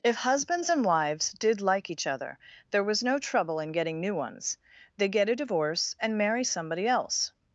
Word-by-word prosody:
If 235 0 +4
husbands 280 +8 +1
and 325 -7 +3
wives 155 -3 +2
did 220 +1 +1
like 190 -1 +1
each 165 - -4
other, 135 - -5 0.3
there 205 -1 +2
was 215 +2 +1
no 255 +3 +2
trouble 165 - -1
in 155 0 -6
getting 165 -1 -2
new 200 +4 -2
ones. - - -4 0.4
They 200 -1 +3
get 205 0 +2
a 235 - +2
divorce 170 - -1
and 220 -1 -1
marry 220 +4 +2
somebody 170 -3 -2
else. 250 0 +1
205 Hz, 190 wpm, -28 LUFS, 165-240 Hz, 0.4 s, If